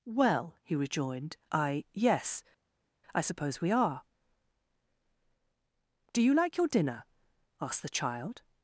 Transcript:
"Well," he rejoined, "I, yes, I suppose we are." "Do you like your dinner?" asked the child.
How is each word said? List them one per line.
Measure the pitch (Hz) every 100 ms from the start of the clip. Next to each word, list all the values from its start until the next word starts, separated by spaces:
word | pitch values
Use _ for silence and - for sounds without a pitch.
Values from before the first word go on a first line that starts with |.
"Well," | - 233 254 143 170 _
he | -
rejoined, | 151 135 - 131 127 151 - _
"I, | - 147 143 -
yes, | 196 240 170 - - _ _ _ _ _ _ -
I | -
suppose | - - 143 -
we | 170
are." | 233 208 135 _ _ _ _ _ _ _ _ _ _ _ _ _ _ _ _ _ _ _ _ _
"Do | -
you | 240
like | 294 349 -
your | 339
dinner?" | - 139 117 - _ _ _ _ _
asked | 135 -
the | 135
child. | - 131 120 151 - _ _